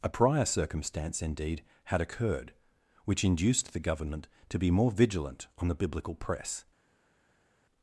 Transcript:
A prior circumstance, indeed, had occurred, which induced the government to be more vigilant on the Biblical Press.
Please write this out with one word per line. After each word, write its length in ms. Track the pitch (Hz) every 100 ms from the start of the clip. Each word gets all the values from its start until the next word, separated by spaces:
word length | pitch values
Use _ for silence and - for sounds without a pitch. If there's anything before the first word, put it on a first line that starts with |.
A 60 | -
prior 380 | - 123 151
circumstance, 760 | 110 - 80 80 - - 78 -
indeed, 400 | 80 76 78 80 _ _
had 140 | - 92
occurred, 540 | 82 - 117 71 60 _ _ _ _ _
which 220 | - 95
induced 480 | 101 85 101 127 -
the 80 | 87
government 480 | 82 78 78 78 - _ -
to 120 | -
be 120 | 90
more 200 | 87 120
vigilant 560 | 101 117 92 71 62 - -
on 80 | 87
the 80 |
Biblical 400 | 82 90 78 87
Press. 500 | 82 - 87 - - _ _ _ _ _ _ _ _ _ _ _ _